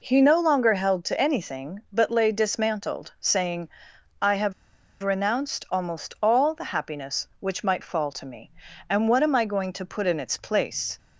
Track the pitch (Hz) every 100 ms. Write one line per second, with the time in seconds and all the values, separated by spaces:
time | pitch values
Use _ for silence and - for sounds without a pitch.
0 | - 269 269 330 330 277 233 190 196 190
1 | - - 294 254 - 135 139 196 _ 202
2 | 226 233 220 214 214 - 220 214 156 -
3 | - _ - 190 180 175 170 - - -
4 | _ _ 202 202 208 190 _ _ _ _
5 | 196 190 202 247 277 - - 185 175 165
6 | - - 214 240 294 320 294 170 - 147
7 | 139 - - _ 190 185 196 185 - 165
8 | 147 - 135 120 - - - - - 208
9 | 220 247 302 262 220 202 190 - 185 -
10 | 190 160 127 - - 208 117 - - -
11 | _